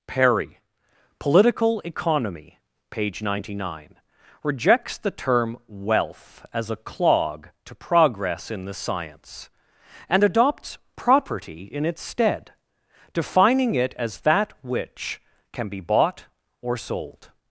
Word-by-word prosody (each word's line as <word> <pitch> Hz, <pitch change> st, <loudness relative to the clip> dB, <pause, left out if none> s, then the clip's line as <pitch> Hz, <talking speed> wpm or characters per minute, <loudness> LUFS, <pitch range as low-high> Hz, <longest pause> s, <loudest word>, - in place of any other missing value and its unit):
Perry 130 Hz, -2 st, +2 dB, 0.6 s
("Political 225 Hz, +7 st, +4 dB
Economy," 110 Hz, -, -3 dB, 0.3 s
page 105 Hz, -2 st, -4 dB
ninety 100 Hz, -1 st, -4 dB
nine) 80 Hz, -4 st, -10 dB, 0.4 s
rejects 145 Hz, -, +3 dB
the 205 Hz, -, -3 dB
term 120 Hz, -5 st, 0 dB
wealth 105 Hz, +1 st, -3 dB
as 115 Hz, -1 st, -4 dB
a -, -, -2 dB
clog 75 Hz, -7 st, 0 dB, 0.2 s
to -, -, -15 dB
progress 130 Hz, -, +2 dB
in 100 Hz, -4 st, -7 dB
the 100 Hz, -, -7 dB
science, 80 Hz, -6 st, -7 dB, 0.6 s
and 190 Hz, +3 st, +4 dB
adopts 235 Hz, +7 st, +2 dB, 0.2 s
property 245 Hz, -, +1 dB
in 145 Hz, +1 st, -3 dB
its 170 Hz, 0 st, -3 dB
stead, 230 Hz, -2 st, -1 dB, 0.6 s
defining 235 Hz, +6 st, +4 dB
it 125 Hz, +1 st, +1 dB
as 115 Hz, -4 st, -5 dB
that 205 Hz, +7 st, +3 dB
"which 125 Hz, -1 st, -5 dB, 0.3 s
can -, -, -5 dB
be 100 Hz, 0 st, -8 dB
bought 90 Hz, -, +1 dB, 0.4 s
or 120 Hz, 0 st, -2 dB
sold." 115 Hz, -, -8 dB
120 Hz, 115 wpm, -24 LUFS, -, 0.6 s, Political